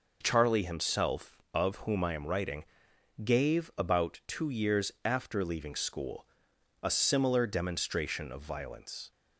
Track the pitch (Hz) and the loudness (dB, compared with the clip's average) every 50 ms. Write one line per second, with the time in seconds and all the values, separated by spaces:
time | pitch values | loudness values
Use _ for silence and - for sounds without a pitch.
0 | _ _ _ _ - - - 120 117 120 113 107 90 85 85 80 - - - 104 | _ _ _ _ -2 4 6 6 6 6 4 2 2 0 -4 -4 -4 -2 0 0
1 | 90 73 67 - - - - - _ _ - 85 90 98 101 - - - 107 95 | 2 0 0 -2 -6 -14 -20 -20 _ _ 0 0 0 0 -2 -4 -2 -2 0 0
2 | 90 85 82 76 71 78 87 101 98 78 71 73 - _ _ _ _ _ _ _ | 0 0 -2 -4 -4 -2 -2 -2 -2 -4 -6 -10 -12 _ _ _ _ _ _ _
3 | _ _ _ - 107 113 120 123 139 151 160 170 160 - _ - 98 85 92 87 | _ _ _ -6 2 4 4 4 6 4 2 0 -2 -4 _ -4 0 2 4 2
4 | 85 85 - - _ - - - 160 151 131 110 107 104 104 101 98 - - _ | 2 0 -4 -12 _ -10 -6 -4 -4 -2 0 0 2 2 4 2 2 -2 -8 _
5 | _ 110 123 131 - - - 104 92 85 85 80 73 73 71 - - - - 78 | _ -2 -2 -2 -4 -2 -2 -2 0 0 -2 -4 -4 -6 -6 -6 -6 -6 -4 -6
6 | 69 62 50 50 - _ _ _ _ _ _ _ _ _ _ _ - - - - | -6 -6 -6 -10 -14 _ _ _ _ _ _ _ _ _ _ _ -2 -2 0 2
7 | - - 143 139 135 131 127 123 120 107 95 87 87 90 87 80 - - - 87 | 2 2 4 4 4 4 4 2 2 2 0 0 0 0 -2 -2 -4 -2 -2 -2
8 | 78 73 - - 78 67 62 69 76 - 73 71 71 62 58 53 - - - - | -2 -2 -4 -6 -6 -8 -8 -10 -8 -6 -6 -6 -6 -8 -10 -12 -12 -12 -12 -12
9 | - - _ _ _ _ _ | -12 -14 _ _ _ _ _